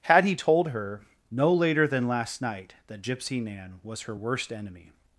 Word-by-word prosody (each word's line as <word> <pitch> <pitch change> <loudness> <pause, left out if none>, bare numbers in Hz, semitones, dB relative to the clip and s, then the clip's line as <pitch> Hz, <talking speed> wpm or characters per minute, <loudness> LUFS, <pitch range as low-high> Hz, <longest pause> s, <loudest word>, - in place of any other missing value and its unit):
Had 175 +3 +8
he 195 -2 +2
told 165 0 +3
her, 105 -3 -7 0.3
no 145 +9 +3
later 160 -3 +4
than 130 -4 0
last 120 +2 -3
night, 100 -7 -7
that 110 -2 -15
Gypsy 130 +3 -5
Nan 95 -4 -12
was 110 0 -10
her 110 - -10
worst 115 +4 -4
enemy? 90 -7 -14
115 Hz, 185 wpm, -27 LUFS, 105-145 Hz, 0.3 s, Had